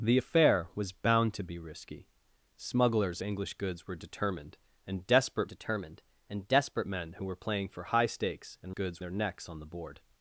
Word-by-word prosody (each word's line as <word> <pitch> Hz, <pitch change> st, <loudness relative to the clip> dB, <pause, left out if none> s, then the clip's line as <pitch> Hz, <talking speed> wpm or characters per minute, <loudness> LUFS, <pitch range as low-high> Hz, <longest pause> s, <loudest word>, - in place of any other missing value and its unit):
The 120 Hz, +3 st, +5 dB
affair 130 Hz, -, +5 dB
was 100 Hz, -3 st, -3 dB
bound 115 Hz, 0 st, +4 dB
to 100 Hz, -, -5 dB
be 85 Hz, -1 st, -9 dB
risky. 80 Hz, -2 st, -13 dB, 0.5 s
Smugglers 110 Hz, -8 st, +2 dB
English 100 Hz, 0 st, -4 dB
goods 95 Hz, -4 st, -5 dB
were -, -, -6 dB
determined 90 Hz, -8 st, -5 dB, 0.3 s
and 95 Hz, -1 st, -6 dB
desperate 130 Hz, +2 st, +4 dB
determined -, -, -6 dB, 0.3 s
and 100 Hz, -1 st, -7 dB
desperate 135 Hz, +1 st, +3 dB
men 90 Hz, -3 st, -5 dB
who -, -, -6 dB
were 95 Hz, -1 st, -4 dB
playing 100 Hz, 0 st, -3 dB
for 90 Hz, -, -10 dB
high 115 Hz, +5 st, +4 dB
stakes -, -, -5 dB
and 95 Hz, 0 st, -10 dB
goods 95 Hz, -2 st, -5 dB
their 90 Hz, -1 st, -8 dB
necks 100 Hz, -1 st, -3 dB
on 80 Hz, -2 st, -10 dB
the 75 Hz, -, -12 dB
board. 85 Hz, +2 st, -11 dB
95 Hz, 180 wpm, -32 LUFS, 90-110 Hz, 0.5 s, The